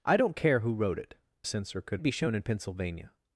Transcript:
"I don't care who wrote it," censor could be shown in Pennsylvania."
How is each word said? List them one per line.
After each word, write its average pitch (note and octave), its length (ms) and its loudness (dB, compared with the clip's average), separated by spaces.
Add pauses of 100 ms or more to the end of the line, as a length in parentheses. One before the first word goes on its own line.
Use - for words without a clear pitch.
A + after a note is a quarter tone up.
"I F3+ 140 4
don't A3 200 2
care C#3 240 4
who A2+ 160 0
wrote G2+ 220 2
it," - 180 -10 (300)
censor G2+ 340 -4
could G2 220 -6
be D3+ 80 2
shown B2 240 0
in G2+ 80 0
Pennsylvania." F#2 720 -4 (240)